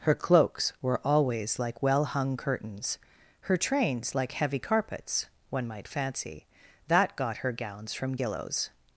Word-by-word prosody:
Her 150 -2 +4
cloaks 175 -4 +5
were 125 -3 +1
always 125 -7 +2
like 120 0 -4
well 135 +2 +4
hung 135 -2 -1
curtains, 110 -7 -3 0.4
her 190 -1 +2
trains 180 - +1
like 130 0 0
heavy 140 -3 -1
carpets; 220 - -1 0.2
one 130 -3 -2
might 110 -3 -10
fancy 135 - -4 0.4
that - - +5
got - - -2
her 130 - -1
gowns 110 -2 -7
from 130 0 -3
Gillows. 125 -5 -2
130 Hz, 145 wpm, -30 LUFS, 115-145 Hz, 0.4 s, cloaks